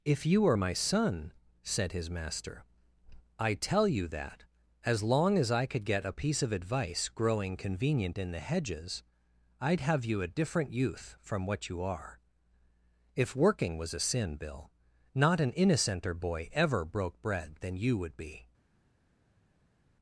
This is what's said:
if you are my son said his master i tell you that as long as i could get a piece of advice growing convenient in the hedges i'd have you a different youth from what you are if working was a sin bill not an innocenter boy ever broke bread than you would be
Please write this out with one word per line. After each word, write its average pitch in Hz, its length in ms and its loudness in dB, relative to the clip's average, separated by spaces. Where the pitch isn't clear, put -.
if 147 220 2
you 196 220 6
are 123 100 8
my 92 160 4
son 117 600 0
said 90 300 -2
his 82 180 -4
master - 540 -6
i 110 160 2
tell 202 320 2
you 104 220 2
that 76 380 -8
as 113 180 2
long 160 340 4
as 120 140 2
i 120 140 2
could 117 180 -4
get 101 220 0
a 95 80 -4
piece 147 280 -2
of 113 120 0
advice 95 560 -4
growing 104 480 0
convenient 101 600 0
in 92 140 -4
the 82 80 -6
hedges 90 640 -4
i'd 156 220 0
have 135 240 2
you 107 160 0
a 90 60 -2
different 156 440 -2
youth 117 480 -4
from 95 260 -4
what 101 220 -4
you 87 140 -6
are 92 400 -6
if 127 180 -2
working 127 420 2
was 82 160 -6
a 73 60 -6
sin 87 380 -2
bill 73 340 -12
not 156 280 4
an 127 100 2
innocenter 117 640 2
boy 85 400 -4
ever 135 320 2
broke 92 360 -4
bread 82 380 -4
than 92 160 -6
you 113 220 0
would 85 180 -6
be - 320 -14